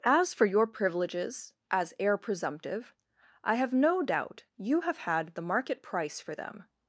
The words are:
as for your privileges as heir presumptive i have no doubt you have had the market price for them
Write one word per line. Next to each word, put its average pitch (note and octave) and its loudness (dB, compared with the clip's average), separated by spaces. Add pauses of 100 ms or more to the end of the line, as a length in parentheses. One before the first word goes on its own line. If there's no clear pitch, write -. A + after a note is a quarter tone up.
as D#4+ 4
for A3+ 4
your G#3 4
privileges F3+ -2 (160)
as F#3 0
heir G3+ 4
presumptive E3+ -6 (520)
i G#3+ 2
have B3+ 0
no D#4 4
doubt F3 -4 (120)
you C4 0
have F4 -2
had E3 -2
the E3+ -6
market G#3+ -2
price D#3+ -4
for D#3+ -10
them - -12 (240)